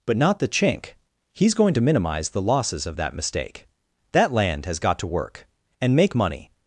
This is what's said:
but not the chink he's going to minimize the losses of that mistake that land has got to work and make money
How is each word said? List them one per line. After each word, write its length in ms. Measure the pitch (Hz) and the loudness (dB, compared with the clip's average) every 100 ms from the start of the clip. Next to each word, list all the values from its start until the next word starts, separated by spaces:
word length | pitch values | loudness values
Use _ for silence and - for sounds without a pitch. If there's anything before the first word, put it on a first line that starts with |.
| - | 0
but 100 | 113 | 2
not 220 | 156 202 | 2 0
the 80 | 127 | -2
chink 460 | - 190 - - - _ _ _ | 0 0 0 -10 -20 _ _ _
he's 200 | - 214 | 0 2
going 200 | 220 208 | 4 2
to 60 | 131 | 4
minimize 480 | 123 147 82 78 78 | 2 2 0 -4 -4
the 120 | 101 | -2
losses 460 | 98 135 117 78 85 | 0 0 0 -6 -8
of 100 | |
that 180 | 82 76 | -6 -6
mistake 540 | 76 - 85 62 - _ _ _ _ _ | -6 -6 -6 -6 -14 _ _ _ _ _
that 180 | 165 208 | 0 2
land 340 | 117 95 76 | 2 0 -2
has 140 | 78 80 | -6 -2
got 180 | 101 87 | -2 -2
to 80 | 90 | -2
work 400 | 85 - - - _ _ _ | -4 -4 -12 -20 _ _ _
and 140 | 127 | 2
make 200 | 135 196 | 4 2
money 380 | 120 92 71 - _ | 2 -2 -4 -14 _